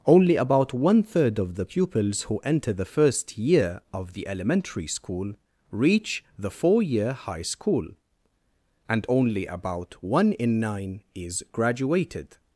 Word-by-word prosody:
Only 175 +3 +8
about 135 0 +2
one 180 - +5
third 165 - +1
of 90 -4 -3
the 95 - -4
pupils 110 - -1
who 105 -2 -4
enter 140 -6 -1
the 95 -1 -5
first 145 0 +1
year 110 - +2
of 95 -1 -9
the - - -10
elementary 100 - -2
school 95 +5 -6 0.4
reach 175 - +1
the 100 +1 -6
four 185 - +3
year 120 - 0
high 130 - -9
school, - - -2 1.0
and 110 -2 -1
only 120 -7 +1
about 90 0 -8
one 195 - +3
in 115 - 0
nine 100 -2 -5
is 90 -1 -6
graduated. 135 +9 -1
115 Hz, 145 wpm, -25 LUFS, 95-160 Hz, 1.0 s, Only